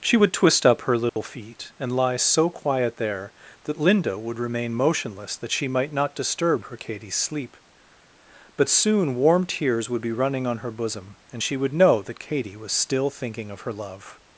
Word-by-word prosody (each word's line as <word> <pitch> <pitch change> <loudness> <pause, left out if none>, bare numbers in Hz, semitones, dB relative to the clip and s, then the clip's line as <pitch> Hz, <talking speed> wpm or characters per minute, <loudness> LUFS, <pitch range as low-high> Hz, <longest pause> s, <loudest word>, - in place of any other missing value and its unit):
She 235 - +5
would 205 -4 +5
twist 175 -5 +5
up 120 -2 +6
her 125 -2 +1
little 115 -2 -2
feet, 115 -1 -13
and 130 -3 -5
lie 130 0 +1
so 160 +6 +5
quiet 130 -8 -2
there, 100 -4 -5 0.3
that 150 +1 -6
Linda 180 - +3
would 115 +2 -8
remain 120 -1 -4
motionless 115 -6 -1
that 120 - -10
she 140 - 0
might 130 +3 -1
not 145 0 -2
disturb 165 +4 0
her 120 - -13
Katie's 105 -4 -6
sleep; 145 -5 -3 1.0
but - - +2
soon 200 -10 +5
warm 165 +8 +4
tears 125 -9 -1
would 120 -1 -2
be 115 0 -4
running 130 +1 -1
on 120 -2 -3
her 120 0 -7
bosom, 110 -3 -7 0.2
and 115 - -4
she 140 - -1
would 135 +1 -2
know 175 - +6
that 115 - -12
Katie 125 -10 -5
was 110 -1 -12
still 135 +5 +1
thinking 115 -6 -9
of 100 - -13
her 120 - -6
love. 100 -2 -13
125 Hz, 195 wpm, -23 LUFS, 115-145 Hz, 1.0 s, up